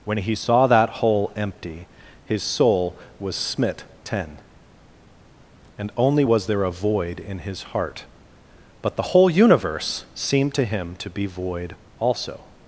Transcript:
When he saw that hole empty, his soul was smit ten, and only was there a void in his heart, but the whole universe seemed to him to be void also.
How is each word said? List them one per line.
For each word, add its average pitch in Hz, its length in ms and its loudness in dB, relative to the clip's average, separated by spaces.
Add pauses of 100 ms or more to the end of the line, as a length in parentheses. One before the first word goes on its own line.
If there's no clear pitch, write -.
When 107 140 -2
he 107 180 -2
saw 123 320 4
that 117 220 6
hole 104 460 0
empty, 92 520 -8 (360)
his 104 200 -4
soul 95 540 2 (220)
was 95 160 -6
smit - 480 -4 (200)
ten, 78 360 -6 (1400)
and 104 200 -6
only 143 260 4
was 113 260 2
there 101 180 0
a 92 60 0
void 87 500 -2
in 95 180 -10
his 92 240 -8
heart, 85 420 -6 (760)
but - 140 -2
the - 60 -2
whole 185 280 4
universe 151 760 2 (100)
seemed 139 400 0
to 131 100 2
him 92 320 -4
to - 140 -10
be 101 160 -4
void 90 480 -6 (240)
also. - 500 -4 (180)